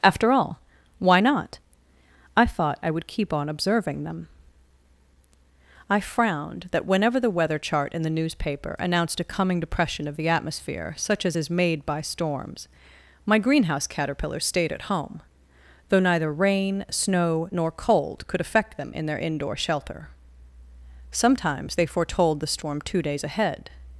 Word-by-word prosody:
After 225 +5 +7
all, 265 - +2 0.4
why 185 -1 +7
not? 265 +8 +2 0.8
I 230 - +8
thought 155 -10 -1
I 165 - -1
would 165 +1 -5
keep 205 -7 -3
on 150 -1 -1
observing 180 - 0
them. 80 +1 -9 1.6
I 200 +1 +4
frowned 195 - -1
that - - -1
whenever 215 +7 +4
the 245 -2 +2
weather 160 -5 0
chart 145 -1 -1
in 170 - -4
the 160 - -1
newspaper 160 -3 -4
announced 170 -2 +1
a 175 - -3
coming 185 0 0
depression 165 -2 -2
of 145 - -8
the 160 +1 -2
atmosphere, 160 -1 -2
such 210 -2 0
as 170 -2 0
is 160 -2 -2
made 170 -4 +1
by 150 0 -3
storms, 155 -3 -5 0.6
my 215 +1 +6
greenhouse 215 - +3
Caterpillars 140 +2 -4
stayed 170 -4 +1
at - - -8
home, - - -4 0.7
though 195 - +6
neither 170 -4 +3
rain, 195 +3 +1
snow, 170 -4 +1
nor 165 -3 -1
cold 215 +5 +1
could 185 - -3
affect 220 +4 0
them - - -8
in 155 - -6
their 150 -1 -3
indoor 150 -3 -4
shelter. - - -4 1.0
Sometimes 245 - +1
they 175 -1 +3
foretold 165 -2 +1
the 155 - -4
storm 150 0 -3
two 185 0 -1
days 145 -2 -4
ahead. 175 - -2
170 Hz, 155 wpm, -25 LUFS, 155-195 Hz, 1.6 s, I